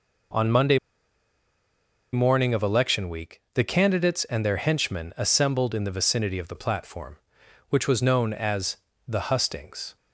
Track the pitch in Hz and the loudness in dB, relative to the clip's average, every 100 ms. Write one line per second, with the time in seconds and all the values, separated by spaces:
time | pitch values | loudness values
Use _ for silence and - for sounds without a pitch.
0 | _ _ _ 110 110 120 139 135 _ _ | _ _ _ 0 4 4 4 2 _ _
1 | _ _ _ _ _ _ _ _ _ _ | _ _ _ _ _ _ _ _ _ _
2 | _ 123 123 131 127 113 101 107 127 - | _ 2 4 4 2 2 2 2 2 -2
3 | 92 82 82 - _ - 117 180 196 185 | -2 -8 -10 -18 _ -2 0 2 2 2
4 | 175 170 - 113 104 95 151 156 - 92 | 0 -2 -4 -2 0 0 0 -2 -2 -4
5 | 82 - 110 - 139 131 123 110 101 92 | -8 -4 -2 2 2 0 -2 -2 -4 -2
6 | - 120 104 92 82 - - 98 - - | -2 -2 -2 -4 -8 -6 -4 -4 -6 -14
7 | 65 76 _ _ - - _ 139 - 123 | -12 -16 _ _ -20 -20 _ 0 2 2
8 | 127 127 113 107 110 101 95 - _ _ | 2 2 0 -2 -2 -2 -4 -8 _ _
9 | - 110 - 131 - 73 73 - - - | -6 -4 0 0 -2 -4 -12 -14 -16 -16
10 | _ | _